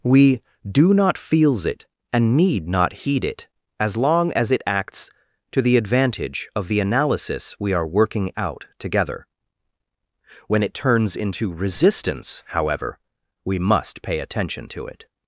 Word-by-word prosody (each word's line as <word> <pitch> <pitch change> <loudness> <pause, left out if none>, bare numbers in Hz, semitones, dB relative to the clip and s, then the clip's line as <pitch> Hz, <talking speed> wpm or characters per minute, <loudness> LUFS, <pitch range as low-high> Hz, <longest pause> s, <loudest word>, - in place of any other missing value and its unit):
We 135 -1 +6 0.3
do 155 - +5
not 195 -1 +3
feels 150 - +2
it - - -4 0.3
and 120 0 +3
need 155 - +2
not 90 0 +1
heed 140 -2 -2
it - - -5 0.3
as 105 0 0
long 165 +7 +2
as 120 +2 +1
it 130 - +2
acts 100 -1 -1 0.4
to 135 - +2
the 125 0 +4
advantage 120 - -1
of 95 - -3
the 105 +2 +1
analysis 125 +9 0
we 100 -1 -2
are 85 -2 0
working 100 +2 0
out - - -5
together. - - -3 1.2
When 105 0 +2
it 100 - -3
turns 115 -8 +1
into 100 -1 -3
resistance, 95 +2 +1
however, 75 -1 -3 0.5
we 95 0 -2
must 95 +2 +1
pay - - -3
attention - - -5
to - - -9
it. - - -16
110 Hz, 150 wpm, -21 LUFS, 95-135 Hz, 1.2 s, We